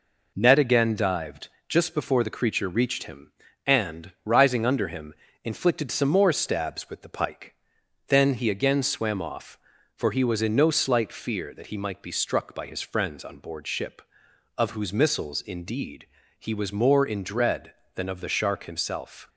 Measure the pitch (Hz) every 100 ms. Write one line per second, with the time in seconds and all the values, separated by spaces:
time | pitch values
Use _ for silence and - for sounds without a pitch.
0 | _ _ _ - 117 135 127 123 113 104
1 | 101 90 78 73 - _ _ 165 - 160
2 | - 131 107 - 120 - 95 92 123 -
3 | - 69 71 _ _ _ - 135 92 80
4 | 90 _ 107 120 139 120 113 131 120 80
5 | 76 - _ _ 117 110 - - 131 -
6 | 139 185 196 - - 87 78 - - 87
7 | 85 - 76 - - _ _ _ _ _
8 | _ 139 139 123 117 98 135 139 127 -
9 | 110 101 82 67 - - _ _ _ _
10 | 113 113 123 110 110 113 160 151 - 120
11 | 113 - - 104 76 71 85 104 101 92
12 | 90 - - 120 - - 76 - - 110
13 | 92 73 71 71 82 78 76 - - -
14 | _ _ _ _ _ - 113 110 101 104
15 | 151 - 76 73 - 90 87 127 101 71
16 | - _ _ _ - 107 101 104 123 139
17 | 139 104 95 107 120 76 - _ _ -
18 | 92 92 90 - 104 98 - 82 - 87
19 | 62 - -